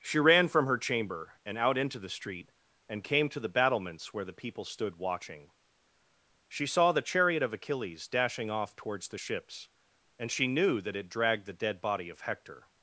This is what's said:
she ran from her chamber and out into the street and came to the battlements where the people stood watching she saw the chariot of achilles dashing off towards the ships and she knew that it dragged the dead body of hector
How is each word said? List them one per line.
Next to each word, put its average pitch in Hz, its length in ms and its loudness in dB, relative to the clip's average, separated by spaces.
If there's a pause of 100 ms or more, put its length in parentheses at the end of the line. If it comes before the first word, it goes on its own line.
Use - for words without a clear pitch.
she - 160 2
ran 165 280 8
from 151 180 4
her 131 140 2
chamber 98 640 -4
and 104 120 -6
out 123 200 2
into 135 220 -2
the 95 100 -10
street 90 400 -10 (400)
and 107 140 -6
came 143 260 2
to - 100 -8
the 107 160 -6
battlements 107 580 2
where 101 120 -6
the 90 160 -14
people 113 240 -8
stood 98 320 -6
watching 87 540 -6 (1000)
she - 160 -4
saw 175 260 4
the 151 120 2
chariot 175 400 2
of 113 100 -2
achilles 110 540 -6
dashing 123 420 0
off 107 260 -2
towards 104 340 -8
the 101 100 -8
ships - 520 -8 (480)
and 117 140 -6
she 131 160 0
knew 135 340 2
that 95 140 -6
it 98 140 -6
dragged 113 380 0
the 98 60 -10
dead 101 280 -4
body 98 280 -2
of 78 120 -16
hector 76 480 -10 (140)